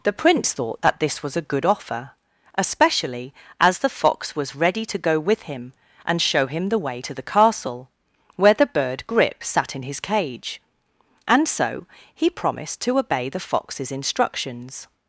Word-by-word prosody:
The 205 - +2
prince 330 - +4
thought 470 - -6
that - - +2
this 150 0 -1
was 145 -2 -6
a 170 -3 -4
good 140 +2 -2
offer, 205 +3 -1 0.4
especially 130 - +1 0.3
as 180 +2 +5
the 275 - +1
fox 155 -9 0
was 145 -2 -5
ready 180 +9 +1
to 200 -2 -5
go 160 -2 +2
with 210 +8 0
him 130 -3 -11 0.3
and 170 0 0
show 145 -5 +3
him 165 +8 -4
the 225 0 +1
way 125 -10 -6
to 135 +2 -8
the 130 - -10
castle, 195 - +2 0.5
where 205 +3 +7
the 290 +6 +4
bird 130 -3 -2
Grip - - +2
sat - - -1
in 135 - -8
his 140 +2 -7
cage, 185 - -3 0.7
and 260 +7 +6
so - - -2 0.3
he 330 +2 +1
promised 350 - -4
to 250 +2 +1
obey 130 - -1
the 185 +6 -7
fox's 135 -1 -4
instructions. 130 -1 -3
155 Hz, 175 wpm, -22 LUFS, 135-210 Hz, 0.7 s, where